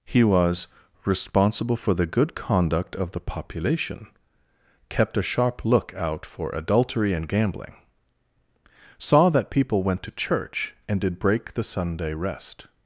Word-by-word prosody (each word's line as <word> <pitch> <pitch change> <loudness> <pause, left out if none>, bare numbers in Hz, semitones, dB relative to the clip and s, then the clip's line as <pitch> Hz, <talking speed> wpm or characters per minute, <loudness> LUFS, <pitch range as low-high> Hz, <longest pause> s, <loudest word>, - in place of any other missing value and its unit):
He 120 -2 +5
was 90 -4 +3 0.4
"responsible 100 +4 +2
for 115 -3 0
the 90 0 +1
good 80 - +1
conduct 85 -1 0
of 95 -2 -4
the - - -6
population, - - -4 0.8
kept - - +1
a - - +3
sharp 125 0 0
look 115 -4 +2
out 80 -5 -4
for - - -7
adultery 105 - +1
and 80 -2 -3
gambling; 105 0 -2 1.2
saw 150 +5 +6
that 140 -6 +2
people 110 -8 +1
went 95 -1 -1
to - - -8
church - - -2
and 100 -2 0
did 95 -2 -2
break 110 +3 0
the 115 - -2
Sunday 85 -5 -2
rest 90 +5 -6
95 Hz, 145 wpm, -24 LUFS, 90-115 Hz, 1.2 s, saw